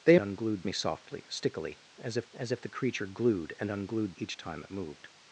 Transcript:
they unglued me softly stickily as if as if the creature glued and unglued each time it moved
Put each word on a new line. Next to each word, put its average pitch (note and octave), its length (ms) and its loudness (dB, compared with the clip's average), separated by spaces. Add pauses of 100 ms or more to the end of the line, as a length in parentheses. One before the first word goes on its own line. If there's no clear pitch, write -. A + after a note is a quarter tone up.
they - 160 12
unglued G2+ 460 0
me G2 60 0
softly - 560 -4
stickily - 520 -4 (200)
as A#2 180 -4
if A#2 180 -2
as B2 180 -6
if A#2+ 120 -2
the - 80 -8
creature A#2 360 -2
glued G2 540 2
and G#2 100 -2
unglued G2+ 460 -2
each - 200 -6
time D#2 260 -10
it - 80 -16
moved F2+ 380 -8 (220)